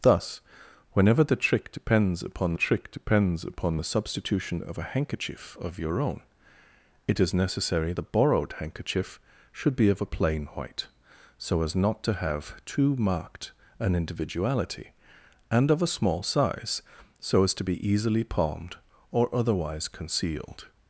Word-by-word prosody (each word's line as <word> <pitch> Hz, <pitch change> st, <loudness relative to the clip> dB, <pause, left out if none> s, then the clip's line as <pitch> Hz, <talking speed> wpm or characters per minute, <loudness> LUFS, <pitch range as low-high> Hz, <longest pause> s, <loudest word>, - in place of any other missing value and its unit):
Thus, -, -, +4 dB, 0.5 s
whenever 110 Hz, +9 st, +7 dB
the 145 Hz, -, +2 dB
trick -, -, +1 dB
depends 100 Hz, -6 st, +2 dB
upon 90 Hz, -3 st, -2 dB
trick 85 Hz, -, +1 dB
depends 95 Hz, -6 st, +1 dB
upon 85 Hz, -2 st, -2 dB
the 80 Hz, -, -3 dB
substitution 90 Hz, -2 st, -2 dB
of -, -, -10 dB
a -, -, -6 dB
handkerchief 140 Hz, +2 st, -4 dB
of 85 Hz, 0 st, -8 dB
your 80 Hz, 0 st, -1 dB
own, -, -, -3 dB, 0.8 s
it -, -, +1 dB
is -, -, +3 dB
necessary 90 Hz, -2 st, +1 dB
the -, -, -4 dB
borrowed -, -, +3 dB
handkerchief 75 Hz, -, -5 dB, 0.3 s
should 140 Hz, -3 st, 0 dB
be 110 Hz, -5 st, +6 dB
of 100 Hz, -, +2 dB
a -, -, -1 dB
plain 80 Hz, -2 st, -1 dB
white, -, -, -7 dB, 0.5 s
so 80 Hz, +6 st, 0 dB
as 80 Hz, +2 st, -2 dB
not 100 Hz, +4 st, +1 dB
to 110 Hz, -, +2 dB
have 75 Hz, -4 st, -5 dB
too 140 Hz, 0 st, +2 dB
marked 95 Hz, -8 st, -2 dB, 0.3 s
an 95 Hz, -2 st, +1 dB
individuality, 85 Hz, -2 st, -2 dB, 0.6 s
and 125 Hz, +7 st, +5 dB
of 155 Hz, -, +5 dB
a 175 Hz, -, +3 dB
small 100 Hz, -, 0 dB
size, -, -, 0 dB, 0.4 s
so 95 Hz, -, +3 dB
as 95 Hz, 0 st, +4 dB
to 100 Hz, -, -5 dB
be 90 Hz, +2 st, -3 dB
easily 110 Hz, +2 st, +2 dB
palmed 85 Hz, -3 st, -3 dB, 0.3 s
or 120 Hz, 0 st, +2 dB
otherwise 90 Hz, -10 st, 0 dB
concealed. 80 Hz, -2 st, -4 dB
95 Hz, 150 wpm, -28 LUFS, 85-110 Hz, 0.8 s, whenever